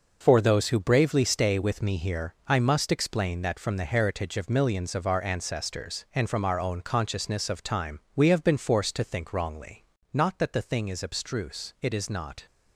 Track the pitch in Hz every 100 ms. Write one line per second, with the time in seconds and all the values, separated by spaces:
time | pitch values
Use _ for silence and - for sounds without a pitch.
0 | _ _ - 120 110 107 - 117 95 123
1 | 156 147 120 - 110 98 101 - 104 92
2 | 95 82 82 _ - 135 123 147 - 165
3 | - 113 92 87 90 85 - 95 87 120
4 | 107 - 98 110 95 123 135 95 90 95
5 | 95 92 98 90 - 78 - - 69 -
6 | - 135 117 110 98 90 92 87 - 120
7 | 107 98 - 104 - 92 - 104 80 76
8 | _ - 156 175 170 147 - 110 - -
9 | 120 92 82 95 82 78 - - _ _
10 | _ 131 175 - 160 - - 123 101 92
11 | 87 - - 120 76 - - _ 123 104
12 | 98 98 76 - - _ _